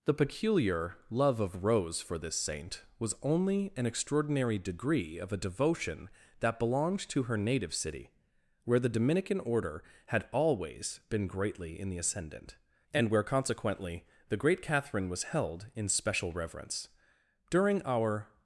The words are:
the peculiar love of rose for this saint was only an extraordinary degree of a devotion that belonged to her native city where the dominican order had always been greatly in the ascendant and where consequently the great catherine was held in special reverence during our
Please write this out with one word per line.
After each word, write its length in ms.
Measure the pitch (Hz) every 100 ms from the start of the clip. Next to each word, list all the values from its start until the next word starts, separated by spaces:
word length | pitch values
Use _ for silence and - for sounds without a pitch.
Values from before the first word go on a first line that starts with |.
the 80 | -
peculiar 800 | 147 139 - 220 202 104 85 85 - -
love 280 | 113 143 113
of 240 | 98 90
rose 380 | 101 113 85 82
for 160 | - 85
this 180 | 80
saint 500 | - - 76 - - - _
was 180 | 117 -
only 500 | 139 165 190 196 196
an 100 | -
extraordinary 720 | 120 - - 147 147 143 120 104
degree 640 | 90 87 123 156 80 82
of 120 | 95
a 120 | 101
devotion 680 | 101 90 147 165 - 78 92 - - -
that 180 | 113 113
belonged 500 | 117 131 160 196 -
to 160 | 143
her 140 | 120 110
native 340 | 104 131 85
city 380 | - - 73 - _ _ _ _ _
where 160 | - 123
the 100 | 123
dominican 500 | 110 120 175 190 190
order 440 | 117 117 87 76 - - -
had 200 | 113 -
always 680 | 123 160 117 80 55 - - _
been 180 | 110 95
greatly 520 | 95 101 - 85 85
in 100 | 98
the 100 | 87
ascendant 580 | 82 104 78 - - - _ _ _
and 200 | - 113
where 100 | 107
consequently 840 | 104 135 131 117 110 95 90 87 - _ _
the 80 | 104
great 260 | 147 143
catherine 440 | - 147 - 104 92
was 220 | 90 -
held 380 | 160 90 85 104
in 120 | - 101
special 440 | - 107 98 92
reverence 580 | 85 85 73 71 - - _ _ _ _ _ _
during 320 | 175 202 202
our 480 | - 120 113 107 - _